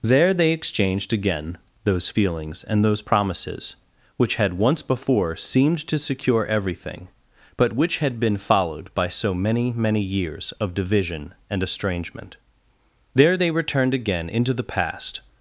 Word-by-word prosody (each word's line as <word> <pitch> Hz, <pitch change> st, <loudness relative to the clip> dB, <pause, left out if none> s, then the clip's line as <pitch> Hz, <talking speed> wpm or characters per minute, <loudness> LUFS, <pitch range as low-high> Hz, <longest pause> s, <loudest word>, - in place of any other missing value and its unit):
There 135 Hz, +11 st, +5 dB
they 170 Hz, -3 st, +4 dB
exchanged 100 Hz, -10 st, -1 dB
again 90 Hz, -6 st, -2 dB, 0.2 s
those 90 Hz, -4 st, +1 dB
feelings 85 Hz, -6 st, -2 dB
and 105 Hz, -1 st, +1 dB
those 105 Hz, -1 st, +2 dB
promises 100 Hz, -3 st, -1 dB, 0.4 s
which -, -, +2 dB
had 95 Hz, -4 st, 0 dB
once 125 Hz, -, +2 dB
before 130 Hz, -10 st, 0 dB
seemed 145 Hz, -, +3 dB
to 155 Hz, -2 st, 0 dB
secure 130 Hz, -6 st, 0 dB
everything, 100 Hz, -5 st, -4 dB, 0.5 s
but 120 Hz, -2 st, +2 dB
which 155 Hz, +8 st, +1 dB
had 135 Hz, -7 st, -2 dB
been 110 Hz, -3 st, +1 dB
followed 95 Hz, -5 st, 0 dB
by -, -, +1 dB
so -, -, +1 dB
many, 115 Hz, +7 st, 0 dB
many 110 Hz, -2 st, +1 dB
years 95 Hz, -5 st, -4 dB
of 100 Hz, -4 st, -4 dB
division 90 Hz, -6 st, -2 dB
and 100 Hz, -2 st, -2 dB
estrangement. 90 Hz, -2 st, -3 dB, 0.8 s
There 155 Hz, +8 st, +6 dB
they 180 Hz, -2 st, +2 dB
returned 140 Hz, -5 st, +1 dB
again 100 Hz, -10 st, -2 dB
into 120 Hz, +6 st, +1 dB
the 125 Hz, 0 st, -4 dB
past -, -, -4 dB
105 Hz, 150 wpm, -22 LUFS, 95-130 Hz, 0.8 s, There